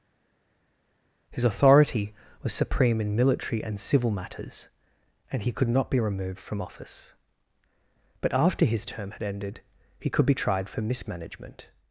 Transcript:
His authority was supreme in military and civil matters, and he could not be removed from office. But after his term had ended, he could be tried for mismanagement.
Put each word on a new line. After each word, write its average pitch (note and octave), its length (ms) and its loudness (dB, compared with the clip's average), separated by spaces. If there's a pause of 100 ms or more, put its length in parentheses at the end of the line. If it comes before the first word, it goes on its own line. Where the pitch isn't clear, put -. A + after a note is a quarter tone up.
(1300)
His A#2 140 -2
authority B2+ 720 4 (280)
was C3 120 0
supreme A#2 480 2
in G#2 120 0
military A#2+ 480 0
and G#2+ 160 -4
civil B2 320 2
matters, - 600 -8 (600)
and A#2 120 -4
he A2 100 -2
could A#2 160 2
not B2+ 220 2
be C3 100 2
removed G2 380 -2
from G2+ 240 -6
office. - 500 -12 (1080)
But - 100 0
after D#3 320 2
his A2+ 220 0
term G2+ 260 -8
had - 120 -10
ended, G2+ 360 -6 (400)
he D3 100 -4
could - 160 2
be C3+ 100 4
tried F#2+ 340 -2
for - 120 -6
mismanagement. G#2 880 -6 (220)